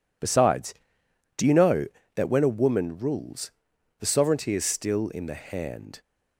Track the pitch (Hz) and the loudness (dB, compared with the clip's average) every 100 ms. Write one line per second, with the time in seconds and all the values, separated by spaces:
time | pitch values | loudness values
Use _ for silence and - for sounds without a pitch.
0 | _ _ - - 120 65 - - _ _ | _ _ 0 4 4 2 -6 -18 _ _
1 | _ _ _ - 139 151 180 87 - _ | _ _ _ -2 4 6 6 2 -2 _
2 | _ - 87 131 147 107 131 110 87 85 | _ -4 0 2 2 2 2 2 -2 -4
3 | 131 123 60 - - _ _ _ _ _ | -6 -6 -8 -12 -14 _ _ _ _ _
4 | - 147 147 151 - 101 - - 104 104 | 0 2 2 2 0 -2 -2 -4 -2 -2
5 | 107 90 85 73 - 92 76 58 52 - | -2 -6 -8 -10 -8 -8 -6 -10 -14 -20
6 | _ _ _ | _ _ _